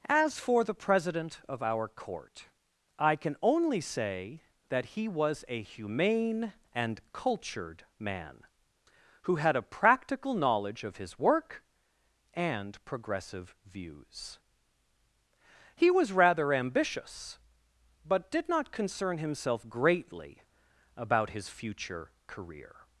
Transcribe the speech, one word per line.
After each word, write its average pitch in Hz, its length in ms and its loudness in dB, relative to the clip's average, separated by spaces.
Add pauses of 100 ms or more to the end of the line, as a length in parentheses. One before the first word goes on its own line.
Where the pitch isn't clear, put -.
As 302 340 2
for 240 240 2
the 220 100 -2
President 165 720 0
of 127 140 -6
our 113 260 0
Court, - 600 -12 (500)
I 156 180 4
can 151 260 -4
only 294 380 4
say 107 640 -4 (280)
that 127 280 -2
he 220 100 -2
was 151 400 -2
a 120 140 -4
humane 214 920 -2 (200)
and 113 280 -2 (120)
cultured 95 720 -6 (140)
man, 90 460 -8 (800)
who 180 120 2
had 151 200 2
a 123 60 2
practical 254 720 2
knowledge 117 500 2
of 104 140 -8
his 117 220 -10
work 269 440 0 (680)
and 113 500 -4
progressive 98 720 -8 (100)
views. 85 760 -14 (1400)
He 349 160 6
was 349 200 4
rather 175 420 6
ambitious, - 840 -2 (680)
but 185 280 0
did 330 180 -2
not 320 220 0
concern 185 480 -4
himself 135 500 -2
greatly 117 720 0 (560)
about 113 320 2
his 104 180 -8
future 92 640 -10 (160)
career. 80 600 -14 (120)